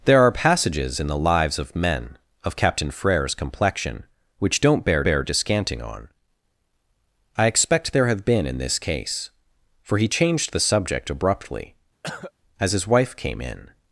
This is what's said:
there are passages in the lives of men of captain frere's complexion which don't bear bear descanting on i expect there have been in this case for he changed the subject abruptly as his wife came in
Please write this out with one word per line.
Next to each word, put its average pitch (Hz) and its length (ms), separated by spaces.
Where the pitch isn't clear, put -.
there 135 160
are 123 100
passages 76 680
in 73 80
the 73 100
lives 80 420
of 73 160
men 76 420
of - 120
captain - 340
frere's 73 460
complexion 69 680
which 98 200
don't 147 240
bear 78 200
bear 71 200
descanting 76 600
on 55 280
i 110 80
expect - 480
there 127 140
have 104 180
been 110 200
in 64 120
this 64 220
case - 500
for 104 160
he 110 120
changed 170 440
the 82 80
subject 92 480
abruptly 69 680
as 95 140
his 98 120
wife 123 300
came 57 240
in - 300